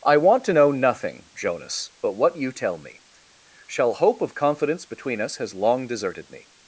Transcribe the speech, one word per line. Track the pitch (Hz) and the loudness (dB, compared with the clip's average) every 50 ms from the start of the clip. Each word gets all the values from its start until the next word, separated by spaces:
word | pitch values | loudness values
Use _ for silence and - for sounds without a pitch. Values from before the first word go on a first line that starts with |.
| - | 4
'I | - 147 | 4 4
want | 147 156 185 233 269 - | 6 6 4 4 4 2
to | - | 2
know | 180 151 143 147 | 4 6 6 6
nothing, | 143 131 131 127 117 - - - - - - _ _ | 4 2 2 0 0 0 -8 -10 -10 -12 -20 _ _
Jonas, | - - 95 85 82 65 - - - - - _ _ | -6 -4 -4 -4 -4 -10 -10 -10 -10 -10 -12 _ _
but | - 110 95 | -4 -4 0
what | 104 139 170 - | 2 0 0 2
you | 160 135 131 127 | -2 -8 -8 -6
tell | - 123 98 87 | -4 -6 -6 -6
me. | 80 71 64 - - _ _ _ _ _ _ _ _ _ _ _ - - | -6 -12 -18 -20 -20 _ _ _ _ _ _ _ _ _ _ _ -20 -20
Shall | - - - 131 120 104 | -10 -2 0 0 0 2
hope | - 160 - - - | 2 2 2 2 0
of | 165 - - | -6 -8 -4
confidence | - 147 143 147 143 156 143 160 185 - | -2 0 0 0 0 -2 -2 -2 -6 -8
between | _ 117 - - 135 120 104 | _ -16 -10 -6 -6 -4 -4
us | 107 - - | -4 -6 -6
has | - 123 104 - | -8 -8 -8 -6
long | 92 101 113 123 131 131 | 0 2 2 2 2 -2
deserted | 117 123 107 101 92 82 82 76 _ | -6 -6 -6 -6 -6 -8 -8 -18 _
me! | 67 - - _ _ _ _ | -20 -20 -20 _ _ _ _